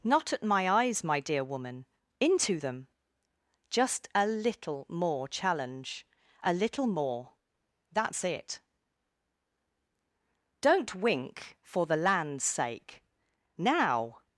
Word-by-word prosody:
Not 295 +6 +3
at 275 - -3
my 200 -3 +3
eyes, 230 +1 +3
my 150 -3 +1
dear 140 0 -1
woman, 130 -1 -9 0.3
into 270 - +4
them! 130 -2 -7 0.8
Just 250 +2 +1
a 200 0 +5
little 215 - -3
more 165 -6 -2
challenge 130 -6 -3 0.4
a 180 - +4
little 220 +9 0
more! 135 - -2 0.6
That's - - -1
it. - - -4 2.0
Don't 305 - +4
wink, 190 - -2
for 175 -2 -1
the 160 -1 +2
land's 160 -6 +1
sake! 120 -1 -2 0.5
Now!" 115 -1 +2
170 Hz, 110 wpm, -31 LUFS, 135-220 Hz, 2.0 s, a